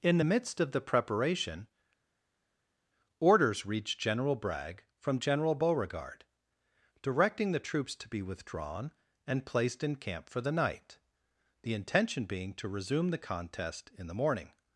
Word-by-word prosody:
"In 175 -1 +6
the 160 - +5
midst 230 +4 +2
of 165 -6 +2
the - - 0
preparation, 115 - +1 1.5
orders - - +7
reached 105 +1 -2
General 125 +6 +2
Bragg 100 -4 -6 0.2
from 140 -3 0
General 150 +4 +3
Beauregard 165 +3 -1 0.8
directing 195 - +3
the 155 - +1
troops 140 -2 -3
to - - -13
be 105 -3 -4
withdrawn 95 - -8 0.3
and 135 -1 -1
placed 120 +2 0
in 150 -1 0
camp 100 - -8
for 125 - -3
the 140 +3 -1
night 165 +1 -1 0.6
the 115 - -2
intention 140 - +2
being 95 0 -6
to 100 +3 -7
resume 135 - 0
the 165 - 0
contest 85 - -7
in 90 - -12
the 85 - -10
morning. 135 +4 0
130 Hz, 145 wpm, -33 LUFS, 105-155 Hz, 1.5 s, orders